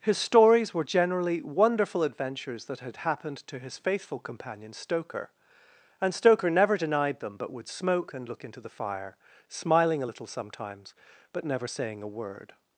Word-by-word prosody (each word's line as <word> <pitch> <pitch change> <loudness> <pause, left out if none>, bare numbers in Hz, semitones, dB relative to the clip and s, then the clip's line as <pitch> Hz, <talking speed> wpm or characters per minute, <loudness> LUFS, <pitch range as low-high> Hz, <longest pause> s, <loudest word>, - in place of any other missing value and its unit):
His 210 -2 +2
stories 225 -1 +7
were 165 -2 0
generally 175 +2 +1
wonderful 200 0 +2
adventures 130 -4 -6
that 135 -2 -8
had 125 -2 -12
happened 155 -3 -4
to 135 - -9
his 130 0 -11
faithful 195 +1 -3
companion, 110 -2 -12
Stoker; 165 +6 -5 0.7
and 190 -1 0
Stoker 225 -6 +6
never 200 +5 +5
denied 145 -4 -1
them, 100 - -9
but - - -8
would 120 -3 -12
smoke 180 -4 -2
and 125 -2 -10
look 120 - -11
into - - -13
the - - -13
fire, 95 -1 -8 0.3
smiling 165 -2 +2
a 130 - -3
little 115 -1 -9
sometimes, 100 -2 -10 0.4
but - - -6
never 130 -4 -3
saying 110 -3 -6
a 105 - -9
word. 105 -2 -11
150 Hz, 170 wpm, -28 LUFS, 115-180 Hz, 0.7 s, stories